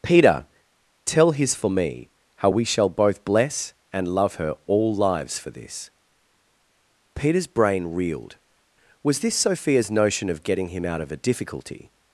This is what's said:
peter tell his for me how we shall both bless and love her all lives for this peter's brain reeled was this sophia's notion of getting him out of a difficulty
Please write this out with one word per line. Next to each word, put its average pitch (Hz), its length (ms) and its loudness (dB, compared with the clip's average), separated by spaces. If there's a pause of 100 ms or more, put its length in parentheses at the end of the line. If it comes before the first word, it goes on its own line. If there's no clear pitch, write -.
peter 135 420 6 (600)
tell 160 260 4
his 139 240 -2
for 107 140 -2
me 78 400 -4 (280)
how 98 120 2
we 104 160 2
shall 104 260 0
both 104 340 0
bless 113 500 -2 (180)
and 92 160 -4
love 95 280 -2
her 78 200 -4 (100)
all 110 280 0
lives 92 440 -2
for - 120 -12
this - 400 -16 (1300)
peter's 165 320 0
brain 98 380 2
reeled 82 520 -4 (680)
was 143 160 0
this 226 160 -2
sophia's 135 540 2
notion 107 400 0
of 78 140 -6
getting 92 260 -2
him 87 160 -6
out 82 160 -4
of 73 100 -10
a 78 40 -8
difficulty - 760 -6 (220)